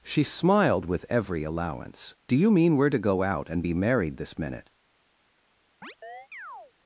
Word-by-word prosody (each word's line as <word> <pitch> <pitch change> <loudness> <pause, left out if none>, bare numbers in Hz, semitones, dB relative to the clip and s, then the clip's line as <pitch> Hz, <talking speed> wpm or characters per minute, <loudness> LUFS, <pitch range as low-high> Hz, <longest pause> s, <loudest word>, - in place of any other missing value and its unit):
She 150 - 0
smiled 175 - +2
with 90 -1 -4
every 95 -10 -2
allowance. 80 -4 -8
"Do - - +1
you 190 - +4
mean 170 -6 +5
we're 140 +1 +4
to 140 -6 -1
go 95 -2 +1
out 95 -3 -3
and 85 +1 -3
be 85 0 -3
married 95 - 0
this - - -11
minute 65 -1 -9
95 Hz, 150 wpm, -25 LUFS, -, -, mean